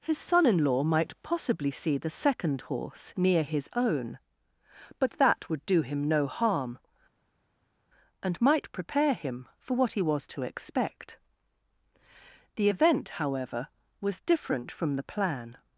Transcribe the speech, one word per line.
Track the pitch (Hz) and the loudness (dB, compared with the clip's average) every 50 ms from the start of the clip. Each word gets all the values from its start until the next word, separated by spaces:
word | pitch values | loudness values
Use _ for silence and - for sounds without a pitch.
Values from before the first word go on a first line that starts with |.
| _ | _
His | - 311 | -2 -2
son | - - - 349 349 339 | -2 0 4 4 6 6
in | 254 196 170 147 | 6 4 4 4
law | 143 123 127 147 | 4 2 2 2
might | 160 160 156 165 - - _ | 2 2 2 2 0 -6 _
possibly | - - 339 330 - - 208 - 143 143 | -4 -4 -2 -2 0 -2 -2 0 0 -4
see | - - - 165 143 | -2 -2 -2 0 0
the | 135 - 160 | 0 -2 -4
second | - - - 285 254 - - 160 139 131 | -4 0 0 0 0 2 -2 -2 -2 -2
horse | - - 139 123 127 139 - - - - - | -4 -4 -4 -4 -4 -6 -8 -10 -10 -8 -2
near | - 180 185 180 165 151 | 0 2 4 4 2 2
his | 139 156 147 135 - - | 0 -2 -4 -4 -2 -4
own; | 240 254 233 165 135 120 117 - - _ _ _ _ _ _ _ _ _ _ - - - - - | -2 0 0 0 -2 -2 -6 -10 -12 _ _ _ _ _ _ _ _ _ _ -20 -20 -20 -20 -4
but | _ 262 247 - | _ -2 -2 2
that | - 285 233 - _ - - | 2 4 4 4 _ -2 -6
would | 170 143 _ | -6 -4 _
do | - 190 170 | 2 2 2
him | 135 120 147 143 143 | 2 0 -4 -2 0
no | 151 156 151 143 | 2 2 2 2
harm, | 135 - - 233 226 190 147 131 123 120 - _ _ _ _ _ _ _ _ _ _ _ _ _ _ _ _ _ _ _ _ _ _ _ _ _ _ _ _ | 0 -2 0 0 0 2 0 -2 -4 -8 -12 _ _ _ _ _ _ _ _ _ _ _ _ _ _ _ _ _ _ _ _ _ _ _ _ _ _ _ _
and | - 190 175 - | -4 -4 0 2
might | 233 262 311 285 - - | 4 4 4 2 -2 -6
prepare | - - 175 - - 277 302 302 233 | -10 -10 -10 -2 0 0 2 2 0
him | - - 135 120 127 131 - _ _ | -2 -4 -6 -6 -6 -12 -16 _ _
for | _ - 254 | _ -4 0
what | 233 262 220 | 0 0 0
he | - 214 | 0 0
was | 180 156 151 143 - | 0 0 0 0 -2
to | - - 151 | -6 -6 -6
expect. | 127 - - - - - _ 254 214 139 _ _ - - - _ _ _ _ _ _ _ _ _ _ _ _ _ _ _ _ _ _ _ - - - - - _ _ _ _ | -6 -6 -6 -10 -12 -4 _ -2 -2 -2 _ _ -14 -14 -14 _ _ _ _ _ _ _ _ _ _ _ _ _ _ _ _ _ _ _ -20 -20 -20 -20 -20 _ _ _ _
The | - 208 | 2 2
event, | 202 190 - 302 339 294 - - - - - | 2 4 4 4 4 4 2 0 -6 -6 -4
however, | 160 139 135 131 127 - - 117 127 - _ _ _ _ _ _ | -2 -2 -2 -2 -4 -4 -4 -6 -6 -6 _ _ _ _ _ _
was | 202 196 185 - | -4 -4 -4 -4
different | _ - 349 - - - 156 123 123 - | _ 0 0 0 0 -4 -4 -4 -4 -8
from | - - 175 151 143 | -8 -4 -2 -2 -2
the | 135 | -4
plan. | - - - 208 202 180 147 127 117 117 - - _ _ _ | -6 -6 -4 -2 -2 -2 -2 -6 -8 -12 -16 -20 _ _ _